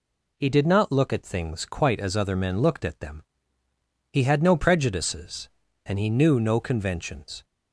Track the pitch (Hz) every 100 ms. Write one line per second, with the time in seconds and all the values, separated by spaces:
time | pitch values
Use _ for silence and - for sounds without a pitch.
0 | _ _ _ _ 139 143 151 190 208 135
1 | 135 110 - 92 82 80 - - 147 104
2 | 98 104 98 92 95 92 120 - 82 -
3 | 78 76 _ _ _ _ _ _ _ _
4 | _ 143 127 147 175 165 - 175 131 90
5 | - 78 85 - - _ _ _ - 98
6 | 107 117 160 127 110 113 - 120 95 87
7 | - 76 - - _ _ _